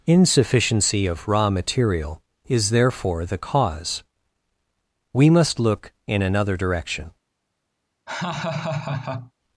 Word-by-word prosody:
'Insufficiency 125 - +4
of 85 -1 -6
raw 105 0 +2
material 90 - -2 0.2
is 115 -5 +1
therefore 115 -8 +1
the 95 +2 -5
cause. 85 - -2 1.1
We 140 +5 +7
must 165 -5 +4
look 110 -3 -1
in 100 -2 0
another 100 0 -1
direction. 90 -3 -4
105 Hz, 90 wpm, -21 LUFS, 90-125 Hz, 1.1 s, We